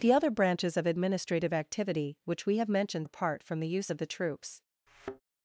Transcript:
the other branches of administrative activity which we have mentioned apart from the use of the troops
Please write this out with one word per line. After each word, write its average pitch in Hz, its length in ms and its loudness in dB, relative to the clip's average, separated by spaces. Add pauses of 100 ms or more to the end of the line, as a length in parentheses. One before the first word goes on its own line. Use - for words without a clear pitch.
the 233 120 6
other 294 180 4
branches 180 460 2
of 165 100 0
administrative 175 640 0
activity 156 720 -2
which 170 220 -2
we 208 100 4
have 226 100 0
mentioned 196 400 0
apart 156 400 -4
from 160 180 -4
the 160 80 -2
use 185 240 -2
of 156 80 -2
the 160 100 -4
troops - 520 -6 (840)